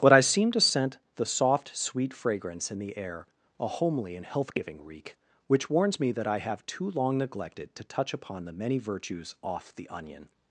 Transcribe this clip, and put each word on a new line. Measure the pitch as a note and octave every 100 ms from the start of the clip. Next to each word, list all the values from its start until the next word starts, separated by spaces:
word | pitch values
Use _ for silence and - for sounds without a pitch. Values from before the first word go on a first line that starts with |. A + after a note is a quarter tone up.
But | C3+
I | C3+
seem | C3 G3 A3
to | A#3+
scent | - C#3 C3 - _
the | - A#2
soft, | - C3 C#3 - -
sweet | - B2+ C3
fragrance | - A#2+ G#2 F#2 E2+ -
in | G2
the | G2+ G#2
air, | F#2+ E2+ - _ _ _
a | A#2
homely | - E3+ C#3+ F#2+
and | F2
health | F2 C#3 C3+
giving | - F#2 D2+
reek, | D2+ D#2 - - _ _
which | _ C3+ -
warns | D#3 G3+ F#3+
me | C3
that | A#2
I | G#2+ G#2
have | G2+ G#2
too | - - F#3+
long | E3 C3 C3+
neglected | C3+ G2+ E2 - C#2+
to | -
touch | A2+ - C3+
upon | - - F#2+
the | E2+
many | E2+ A2+ C3
virtues | G#2+ G2 - F2 D#2+ -
off | F#2+ E2 -
the | - F2
Onion. | F2 D#2 C#2+ D#2 _ _